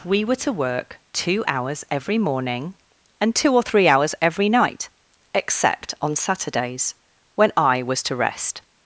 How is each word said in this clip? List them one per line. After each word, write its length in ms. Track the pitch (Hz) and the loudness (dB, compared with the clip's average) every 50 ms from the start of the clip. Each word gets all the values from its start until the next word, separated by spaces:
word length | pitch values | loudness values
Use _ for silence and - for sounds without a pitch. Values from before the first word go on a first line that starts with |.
| - | 0
We 220 | 175 196 208 214 | 0 0 0 2
were 120 | 220 254 | 0 -2
to 140 | 254 - 233 | 0 0 -4
work 480 | 220 165 135 127 123 123 - _ - - _ _ - | -2 0 -2 -2 -2 -4 -6 _ -18 -20 _ _ -8
two 300 | - - 170 185 214 - | -4 -2 0 -2 0 0
hours 380 | - 143 131 123 131 151 - - _ | 0 -2 -2 -2 -4 -6 -8 -6 _
every 260 | 147 143 - - 208 | -4 -4 -2 0 0
morning, 560 | 226 214 160 135 131 127 127 123 123 139 175 190 _ _ _ _ _ _ _ _ _ | 0 2 0 0 0 -2 -2 -4 -4 -6 -8 -12 _ _ _ _ _ _ _ _ _
and 160 | 208 226 220 | -2 0 0
two 180 | - - 294 254 | 2 2 4 4
or 80 | 247 | 4
three 260 | 233 - - 208 185 | 2 4 4 4 6
hours 280 | 160 139 135 147 156 - - | 6 6 4 4 0 0 0
every 300 | 160 170 165 - 202 208 | 0 0 2 2 0 2
night, 400 | 220 247 208 - - - - - _ _ _ _ _ _ _ _ - | 4 4 2 2 -2 -8 -14 -16 _ _ _ _ _ _ _ _ -4
except 580 | 196 - - - - - - - - - - - _ | -4 -2 -2 -2 0 0 0 0 -2 -8 -14 -8 _
on 140 | - 151 151 | -4 -4 -2
Saturdays, 800 | - - - 190 - - 151 - 120 123 123 127 123 - - - _ _ _ _ _ _ _ _ | -2 -2 -4 -4 -4 -6 -4 -4 -4 -4 -4 -4 -6 -6 -6 -6 _ _ _ _ _ _ _ _
when 160 | - 208 208 - | 2 2 4 4
I 280 | - 156 135 127 127 123 | 2 4 4 2 2 0
was 180 | 120 131 - - | -2 -4 -2 -2
to 120 | - 135 | -4 -2
rest. 480 | 123 117 - - - - - - - _ _ _ _ _ | 0 -2 -2 -2 -4 -8 -8 -8 -12 _ _ _ _ _